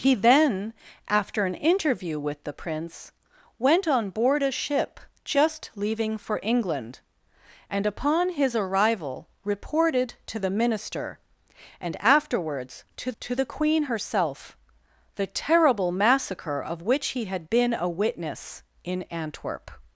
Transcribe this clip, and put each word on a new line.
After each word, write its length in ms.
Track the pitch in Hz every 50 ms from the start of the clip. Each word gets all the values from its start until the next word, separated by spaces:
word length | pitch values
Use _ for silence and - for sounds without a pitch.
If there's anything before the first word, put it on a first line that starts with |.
He 140 | - 269 262
then, 580 | 202 190 233 262 294 311 285 202 190 202 220 - _ - - - _ _ -
after 360 | 208 208 202 - - 226 202
an 80 | 180 -
interview 640 | - - - 370 392 - 311 240 185 190 170 156 151
with 240 | 143 147 143 _ _
the 100 | 151 143
prince, 580 | - - 170 156 156 165 160 - - - - _ _ _ _ _ _ _ _ _ _
went 280 | 226 262 320 381 381
on 220 | 330 285 240 214 196
board 320 | 175 220 233 254 285 294
a 80 | 277 269
ship 500 | 262 - - - 285 269 - - _ - - - _ _ _
just 460 | - - 277 294 320 - - - - _
leaving 420 | 202 202 214 220 202 220 220 214
for 220 | 208 - - 214 -
England, 600 | - 220 240 247 214 185 156 135 110 113 131 - _ _ _ _ _ _ _ _ _ - - - _ _
and 160 | - 202 196
upon 440 | 214 - - - 285 311 339 359 359
his 260 | 349 311 285 254 226
arrival 720 | 226 196 185 190 190 208 226 226 190 170 139 131 - 160 _ _ _ _
reported 720 | 202 202 202 - - - 311 330 330 262 247 254 240 - _ _
to 140 | - - 220
the 100 | 185 185
minister, 680 | 190 208 233 240 226 202 - - - 156 123 95 82 _ _ _ _ _ _ _ _ - - - - _
and 160 | - 170 160
afterwards 840 | - - 220 269 302 277 - - 202 165 156 147 135 127 - - - - _ _
to 140 | - - 254 226 _
to 140 | - - 247
the 100 | 226 269
queen 480 | - - - 311 302 311 320 294 269
herself, 680 | 240 208 - - - 202 175 147 135 - - - - _ _ _ _ _ _ _ _ _ _ _ _
the 100 | - 196
terrible 640 | - _ - - - 320 339 330 285 233 202 185 175
massacre 720 | 175 190 202 226 262 269 - - 185 - - 160 143 139
of 220 | 98 131 170 160 165
which 340 | 196 262 294 - - -
he 80 | 254 226
had 240 | 180 190 180 160 -
been 240 | 220 233 240 240 240
a 160 | - 175 180
witness 720 | 170 165 208 220 - - 170 151 110 - - - - - _ _ _ _ _
in 180 | 180 180 185 170 _
Antwerp. 640 | 170 165 160 156 - - - 135 85 - _ - - - - - _